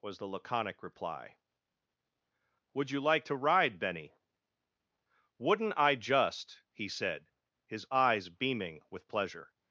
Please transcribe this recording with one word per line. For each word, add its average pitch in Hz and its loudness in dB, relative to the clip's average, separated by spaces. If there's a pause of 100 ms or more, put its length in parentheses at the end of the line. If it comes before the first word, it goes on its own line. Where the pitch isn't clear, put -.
was 101 -10
the 101 -8
laconic 98 -4
reply. 80 -10 (1400)
"Would 135 -2
you 139 0
like 156 2
to 143 -2
ride, 143 4
Benny?"" 85 -4 (1200)
Wouldn't 202 2
I 143 4
just!" 123 0 (100)
he 101 -8
said, 85 -4 (400)
his 107 -8
eyes 117 4
beaming 92 -4 (100)
with - -12
pleasure. 95 -4 (180)